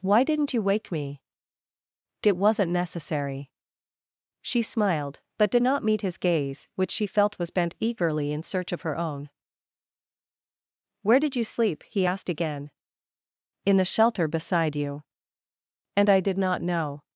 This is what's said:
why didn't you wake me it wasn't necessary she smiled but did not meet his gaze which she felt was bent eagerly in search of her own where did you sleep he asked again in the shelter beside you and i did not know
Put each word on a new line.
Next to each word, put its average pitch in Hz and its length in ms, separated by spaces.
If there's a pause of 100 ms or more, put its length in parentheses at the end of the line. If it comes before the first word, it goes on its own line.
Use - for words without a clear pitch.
why 202 220
didn't 302 300
you 240 80
wake 196 300
me 143 300 (1000)
it 202 120
wasn't 196 360
necessary 147 800 (920)
she - 200
smiled 170 600 (160)
but 208 140
did 240 120
not 262 220
meet 214 180
his 185 160
gaze 147 580
which 185 160
she 214 140
felt 208 320
was 175 120
bent 175 300
eagerly 156 520
in 151 100
search 180 300
of 165 100
her 160 140
own 147 340 (1700)
where 233 180
did 285 160
you 240 80
sleep 220 400
he 185 220
asked 180 260
again 151 420 (920)
in 196 120
the 185 80
shelter 220 420
beside 160 480
you 143 280 (920)
and 202 140
i 190 120
did 185 160
not 185 240
know 160 420 (120)